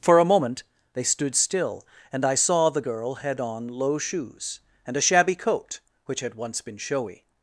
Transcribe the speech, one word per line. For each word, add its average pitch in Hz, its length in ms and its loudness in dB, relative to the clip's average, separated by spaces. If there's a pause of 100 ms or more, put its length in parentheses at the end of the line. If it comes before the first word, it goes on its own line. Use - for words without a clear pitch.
For 170 160 8
a 170 80 8
moment 165 380 2 (300)
they 127 100 -6
stood 143 320 -2
still 143 500 -2 (260)
and 131 140 -2
I 135 100 2
saw 165 340 4
the 151 120 -2
girl 120 360 -4
had 135 260 -6
on 117 260 -6
low 131 320 -2
shoes - 640 -8 (260)
and 123 100 -8
a 147 40 0
shabby 180 340 4
coat - 460 -4 (240)
which 131 160 -6
had 113 140 -6
once 113 260 -8
been 107 160 -14
showy. 123 480 -6 (180)